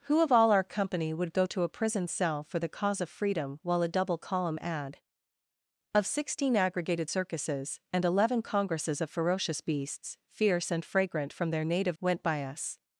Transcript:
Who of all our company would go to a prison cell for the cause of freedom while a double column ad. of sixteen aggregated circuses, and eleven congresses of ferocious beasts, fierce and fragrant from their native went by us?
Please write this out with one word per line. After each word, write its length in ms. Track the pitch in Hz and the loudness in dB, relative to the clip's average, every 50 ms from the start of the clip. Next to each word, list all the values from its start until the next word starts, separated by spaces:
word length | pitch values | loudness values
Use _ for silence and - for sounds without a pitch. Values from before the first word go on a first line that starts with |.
| _ | _
Who 160 | - 294 320 | 2 4 4
of 100 | 330 269 | 4 6
all 200 | 254 226 226 226 | 6 6 6 6
our 120 | 208 196 190 | 6 4 2
company 500 | _ - 208 196 190 - 165 160 156 160 | _ -2 -2 -2 -2 0 -2 -2 -2 -2
would 180 | 160 180 170 - | -4 -4 -2 0
go 120 | 185 185 | 0 0
to 180 | 185 - 190 175 | 0 0 -2 -2
a 60 | 170 | -2
prison 380 | - - 220 220 - 202 180 | -2 -2 -4 -2 0 -2 -2
cell 360 | 170 - - 190 165 156 147 151 | -4 -2 -2 -2 -2 -2 -4 -6
for 160 | _ - 160 | _ -4 -4
the 80 | 165 160 | -4 -4
cause 320 | - - 214 202 202 185 | -4 -2 -2 -2 0 -2
of 80 | 185 - | -4 -6
freedom 500 | - - 208 202 196 170 143 139 139 151 | -4 -4 -2 0 0 0 -2 -4 -8 -8
while 200 | _ 175 175 175 | _ 0 0 2
a 60 | 170 | 0
double 300 | 170 165 185 190 185 175 | 0 0 0 0 0 -2
column 400 | 165 - - 196 185 180 170 160 - | -4 -2 -4 -2 0 0 0 -2 -4
ad. 360 | - 175 165 151 143 139 - _ _ _ _ _ _ _ _ _ _ _ _ _ _ _ _ _ _ _ - | -4 -4 -4 -4 -6 -8 -10 _ _ _ _ _ _ _ _ _ _ _ _ _ _ _ _ _ _ _ 2
of 140 | 208 196 | 2 2
sixteen 480 | - - 294 294 - - - 277 269 240 | 2 -4 -4 -4 -4 -4 -2 0 2 4
aggregated 560 | 208 185 185 - 185 165 175 175 165 160 - | 4 2 2 0 -2 0 0 0 0 0 -2
circuses, 720 | - 190 185 - - 151 - - 143 135 135 - - - _ _ | -2 -4 -2 -2 -4 -4 -2 -2 -4 -4 -4 -8 -10 -14 _ _
and 140 | - 180 175 | 0 2 2
eleven 380 | 175 180 196 214 226 254 233 | 4 4 4 4 4 2 -2
congresses 580 | 220 - - 202 202 185 170 156 - - 147 - | -2 0 0 0 0 0 -2 -2 -2 -2 -2 -2
of 80 | 165 - | -2 -4
ferocious 520 | - 175 160 170 185 190 - - 151 - | -2 0 2 2 2 0 -2 -4 -4 -4
beasts, 560 | _ - 151 143 139 - - - - - - _ _ | _ -2 -2 -2 -2 -6 -8 -12 -12 -16 -16 _ _
fierce 440 | _ _ - 214 208 180 175 - - | _ _ 2 2 2 2 2 0 -2
and 140 | 175 160 - | -2 -2 -2
fragrant 480 | - - 190 190 180 - 160 143 139 | 0 0 0 0 2 0 -4 -4 -4
from 180 | - - 175 165 | -4 -4 -2 0
their 140 | 160 160 156 | 0 0 0
native 340 | 160 170 185 196 185 165 - | 0 0 0 0 -2 -2 0
went 240 | 180 180 180 170 | 0 -2 -2 0
by 200 | - 170 156 147 | 0 -2 -2 -2
us? 360 | 143 135 143 - - - - _ _ _ _ | -4 -6 -8 -8 -10 -10 -10 _ _ _ _